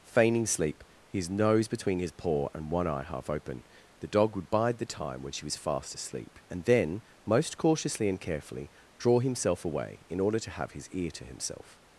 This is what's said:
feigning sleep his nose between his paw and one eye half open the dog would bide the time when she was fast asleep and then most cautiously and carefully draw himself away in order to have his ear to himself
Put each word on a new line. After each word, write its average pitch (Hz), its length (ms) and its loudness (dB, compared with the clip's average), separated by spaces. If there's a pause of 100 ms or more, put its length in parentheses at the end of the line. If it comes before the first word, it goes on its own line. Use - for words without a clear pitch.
feigning 117 440 4
sleep 80 380 0 (240)
his 90 220 -4
nose 107 380 4
between 98 320 0
his 90 120 -2
paw 73 420 0
and 78 180 -6
one 87 160 2
eye 69 160 -2
half 69 260 -8
open 69 360 -6 (340)
the - 80 -8
dog 104 280 4
would 92 160 -6
bide 117 280 2
the 113 80 -4
time 65 360 -8
when 69 120 -8
she - 100 -10
was 73 140 -6
fast 71 360 -4
asleep - 460 -12 (100)
and 87 160 -8
then 104 360 4 (240)
most 117 320 2
cautiously 156 500 0
and 95 120 0
carefully 73 520 -6 (260)
draw 120 220 6
himself 123 460 0
away 62 420 -6
in 90 120 -4
order 107 200 2
to - 120 -8
have 82 200 -6
his 69 180 -14
ear 85 220 -4
to - 140 -14
himself - 560 -12 (160)